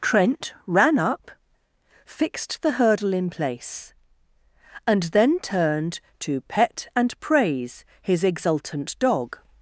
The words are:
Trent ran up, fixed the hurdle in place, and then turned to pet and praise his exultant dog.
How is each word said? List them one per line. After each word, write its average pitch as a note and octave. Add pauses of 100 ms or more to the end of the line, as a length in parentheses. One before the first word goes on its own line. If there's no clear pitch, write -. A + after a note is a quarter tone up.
Trent - (100)
ran A3+
up, F#3 (720)
fixed -
the D#4
hurdle G#3+
in F#3
place, - (960)
and G3+
then C4
turned D#3+ (220)
to C3+
pet -
and B3
praise D3+ (180)
his F3+
exultant D#3+
dog. D#3+ (240)